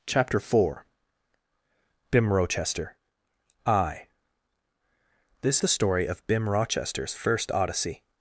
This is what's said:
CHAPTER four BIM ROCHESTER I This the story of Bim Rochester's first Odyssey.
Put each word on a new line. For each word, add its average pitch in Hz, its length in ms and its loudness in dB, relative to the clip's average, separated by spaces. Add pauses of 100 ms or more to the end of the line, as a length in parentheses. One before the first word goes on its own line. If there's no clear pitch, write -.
CHAPTER 131 340 2
four 90 440 2 (1200)
BIM 113 240 4
ROCHESTER 85 600 -2 (720)
I 98 420 0 (1300)
This 139 200 0
the 147 80 0
story 92 380 0
of - 220 -8
Bim 110 200 0
Rochester's 101 680 -2
first - 360 -2
Odyssey. 87 520 -4 (180)